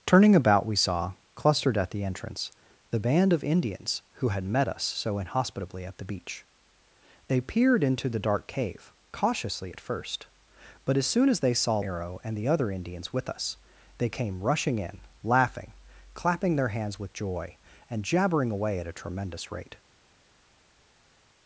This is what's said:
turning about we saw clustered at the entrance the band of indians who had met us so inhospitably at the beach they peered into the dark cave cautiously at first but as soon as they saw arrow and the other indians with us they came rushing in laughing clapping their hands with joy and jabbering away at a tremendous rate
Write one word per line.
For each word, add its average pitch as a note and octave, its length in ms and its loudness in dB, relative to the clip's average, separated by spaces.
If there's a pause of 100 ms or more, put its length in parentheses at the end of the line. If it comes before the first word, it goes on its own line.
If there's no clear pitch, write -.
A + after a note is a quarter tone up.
turning G3+ 300 10
about G#2+ 300 6
we A2 100 -2
saw F2+ 380 0 (220)
clustered C#3 420 2
at F#2+ 140 0
the G2+ 120 -4
entrance - 480 -8 (380)
the A#2 100 -2
band D#3 320 4
of D#3+ 120 2
indians C#3+ 580 -2 (120)
who B2+ 160 -2
had G2 140 -2
met A#2 240 0
us - 160 -6
so - 360 -4
inhospitably F#2 640 -4
at F2+ 140 -12
the F#2+ 60 -8
beach - 400 -10 (800)
they C3 120 2
peered A#3 440 4
into C3 260 0
the A2+ 100 -2
dark G2+ 280 0
cave - 460 -6 (200)
cautiously - 580 -2
at - 80 -14
first - 480 -8 (580)
but C3+ 120 2
as C3+ 100 2
soon C4 200 4
as B3 140 2
they B2 120 2
saw A2+ 260 0
arrow F2+ 440 -6
and A2+ 140 -4
the G#2+ 100 -2
other C#3 240 0
indians F2+ 420 -8
with - 160 -4
us - 280 -8 (420)
they A#2+ 100 0
came G2 340 -4
rushing C3 360 0
in - 200 -8 (240)
laughing B2 500 2 (400)
clapping F3 420 0
their C3 140 0
hands G#2 300 -4
with G2 140 -8
joy F2+ 440 -6 (320)
and A2 160 -4
jabbering E3 460 2
away G2+ 280 -2
at E2+ 80 -6
a E2+ 60 -10
tremendous F#2 580 -8
rate F2 260 -12 (1700)